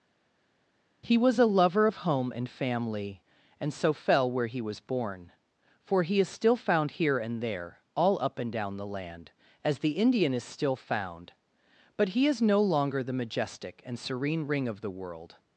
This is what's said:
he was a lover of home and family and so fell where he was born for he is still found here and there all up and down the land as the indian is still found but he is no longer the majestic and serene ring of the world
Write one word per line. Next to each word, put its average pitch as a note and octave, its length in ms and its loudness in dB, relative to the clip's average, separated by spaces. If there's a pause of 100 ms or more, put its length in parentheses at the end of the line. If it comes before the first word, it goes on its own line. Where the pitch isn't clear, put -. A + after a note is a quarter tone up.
(1040)
he A#3 140 4
was B3 200 4
a B3 60 8
lover G3 420 4
of G#3+ 120 2
home C3 360 0
and B2 160 -6
family A2 720 -4 (360)
and D3 140 -4
so - 180 2
fell C#3+ 400 2
where B2 160 -2
he A#2+ 140 -6
was G#2+ 180 -6
born G2 540 -6 (500)
for F#3 200 0
he G3 180 2
is F#3 80 0
still A3+ 260 2
found D#3+ 360 0
here C#3+ 280 0
and A2+ 240 -4
there F2+ 400 -6 (140)
all F3+ 240 2
up C3+ 180 -4
and A#2+ 140 -4
down G2+ 240 -4
the G2+ 100 -8
land F2 460 -10 (320)
as D3+ 140 0
the D#3 180 -2
indian G#3 360 2
is B2 120 -2
still C3+ 320 -2
found F2+ 560 -8 (640)
but G3+ 120 2
he B3 160 2
is C#4 160 2
no G#3 200 4
longer C#3+ 420 2
the B2+ 80 -6
majestic A2+ 760 -4
and A#2+ 140 -8
serene C#3+ 480 -4
ring C#3 220 -2
of G2+ 100 -6
the G#2+ 100 -6
world F2+ 460 -12 (220)